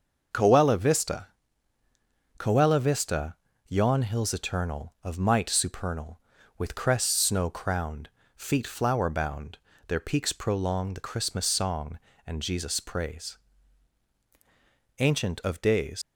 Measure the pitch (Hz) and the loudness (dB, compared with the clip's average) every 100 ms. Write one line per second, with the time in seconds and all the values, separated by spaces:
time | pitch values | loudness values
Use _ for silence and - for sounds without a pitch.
0 | _ _ _ - 101 131 151 98 117 156 | _ _ _ 2 8 8 8 4 2 0
1 | - - - _ _ _ _ _ _ _ | -2 -6 -10 _ _ _ _ _ _ _
2 | _ _ _ _ 107 113 151 151 131 139 | _ _ _ _ 2 4 6 4 2 0
3 | - 80 76 - _ _ _ 95 110 135 | -2 -2 -4 -10 _ _ _ 2 4 4
4 | 113 117 110 92 - 90 87 73 80 _ | 2 0 -2 -4 -2 -2 -2 -4 -10 _
5 | 92 85 95 113 92 - 90 - 92 80 | -8 0 2 2 2 -2 -2 -4 -4 -4
6 | 76 82 _ _ - _ 87 - - 123 | -8 -16 _ _ -20 _ -8 -2 0 2
7 | - - - 98 87 - - 90 80 76 | 2 0 0 0 0 -2 -2 -2 -2 -8
8 | 71 _ _ _ - 143 - - 120 127 | -14 _ _ _ -2 -2 -2 -2 0 2
9 | 85 80 76 71 76 - _ _ - 82 | 0 0 -2 -4 -12 -16 _ _ -6 -4
10 | - 147 - - - 98 92 92 95 92 | -2 -2 -2 -4 -2 0 0 -2 -4 -6
11 | - 117 - - - - 95 80 73 82 | -8 -6 -4 -2 -2 0 0 -2 -6 -12
12 | _ _ - 80 73 90 78 - - 87 | _ _ -10 -6 -4 -4 -4 -6 -4 -4
13 | 78 80 - - _ _ _ _ _ _ | -4 -8 -14 -16 _ _ _ _ _ _
14 | _ _ _ _ _ _ _ _ _ - | _ _ _ _ _ _ _ _ _ 0
15 | 131 139 101 82 95 85 107 107 69 80 | 2 2 -2 -2 -4 0 2 2 0 -8
16 | - | -12